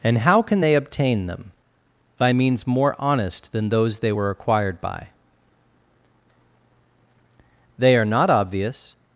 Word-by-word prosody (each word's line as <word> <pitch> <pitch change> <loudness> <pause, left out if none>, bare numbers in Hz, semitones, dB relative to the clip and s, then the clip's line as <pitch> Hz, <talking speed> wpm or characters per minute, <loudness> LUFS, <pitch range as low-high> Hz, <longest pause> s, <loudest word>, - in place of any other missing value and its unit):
"And 115 +1 +2
how 190 - +5
can 210 -4 0
they 155 -3 +3
obtain 135 -8 -1
them?" 95 +3 -12 0.7
"By 125 0 +3
means 130 0 0
more 130 +3 +1
honest 135 - -3
than 110 -2 -3
those 110 -1 0
they 110 -2 -1
were 100 -1 -2
acquired 100 -3 -2
by." - - -9 2.7
"They 130 0 +6
are 110 - +3
not 110 +2 +2
obvious." 100 +4 -2
115 Hz, 130 wpm, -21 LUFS, 105-130 Hz, 2.7 s, They